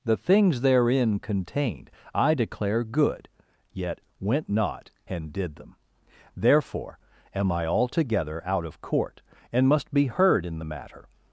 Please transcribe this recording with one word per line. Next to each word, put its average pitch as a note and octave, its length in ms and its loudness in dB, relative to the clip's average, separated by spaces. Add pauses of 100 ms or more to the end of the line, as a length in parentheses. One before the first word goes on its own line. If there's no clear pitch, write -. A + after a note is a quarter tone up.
The A2+ 140 2
things F#3 440 2
therein B2 580 4
contained G2+ 720 -4 (220)
I C3+ 200 2
declare A2+ 500 -2
good, A2+ 460 0 (420)
yet F2 280 -4 (200)
went A#2 300 -2
not G2+ 400 -2 (180)
and E2 240 -6
did E2+ 260 -4
them. - 180 -18 (600)
Therefore A2 640 0 (380)
am G2 160 0
I E2+ 140 0
altogether F#2+ 800 -2
out F2 200 -2
of - 160 -10
court, - 400 -4 (300)
and B2+ 160 2
must C#3+ 260 0
be C#3 140 2
heard B2+ 380 2
in E2 140 -6
the D#2+ 60 -6
matter. - 440 -10 (260)